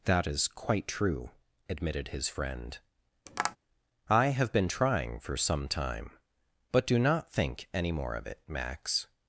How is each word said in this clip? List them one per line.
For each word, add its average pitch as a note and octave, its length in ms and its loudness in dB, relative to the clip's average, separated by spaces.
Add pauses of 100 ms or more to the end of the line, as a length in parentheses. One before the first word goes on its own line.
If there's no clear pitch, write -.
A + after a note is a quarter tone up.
"That F2+ 200 4
is D2 220 0
quite - 400 -2
true," C#2 420 -2 (400)
admitted D2+ 380 -4
his - 200 -6
friend. C2 520 -6 (1300)
"I A#2 180 6
have C3 240 0
been G2 160 4
trying D2 520 0
for - 180 -4
some C#2+ 300 2
time B1 500 -4 (540)
but B2+ 140 4
do A#2+ 140 4
not D3 320 2
think C2+ 420 -2
any F2 180 0
more C2+ 220 -2
of A1+ 120 -6
it, - 220 -10
Max." C2 600 -4 (220)